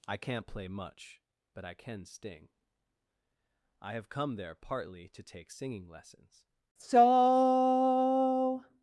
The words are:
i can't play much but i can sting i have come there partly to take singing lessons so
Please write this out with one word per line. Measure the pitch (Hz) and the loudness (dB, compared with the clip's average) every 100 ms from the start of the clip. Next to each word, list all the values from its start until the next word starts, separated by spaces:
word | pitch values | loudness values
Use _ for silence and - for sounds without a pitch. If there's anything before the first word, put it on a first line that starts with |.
| - | -8
i | 101 | -8
can't | - 120 - | -6 -8 -8
play | 113 95 | -12 -10
much | 98 90 - - - _ _ _ | -10 -12 -14 -20 -20 _ _ _
but | - | -16
i | 90 | -16
can | 87 - 107 | -14 -14 -14
sting | 87 - 107 80 - _ _ _ _ _ _ _ _ _ _ _ _ _ | -14 -16 -16 -16 -20 _ _ _ _ _ _ _ _ _ _ _ _ _
i | 98 | -12
have | 113 104 | -12 -10
come | 139 147 | -6 -6
there | 110 90 | -6 -10
partly | - - 131 90 90 87 | -14 -10 -8 -8 -14 -18
to | - | -20
take | - 90 85 | -18 -20 -18
singing | - 135 110 87 | -12 -10 -10 -14
lessons | 78 - - _ _ _ _ _ | -20 -20 -20 _ _ _ _ _
so | _ - 240 240 254 254 262 262 254 254 254 262 254 262 262 262 262 262 262 - _ | _ 2 6 8 6 6 6 4 4 4 4 2 2 2 2 2 0 -2 -4 -10 _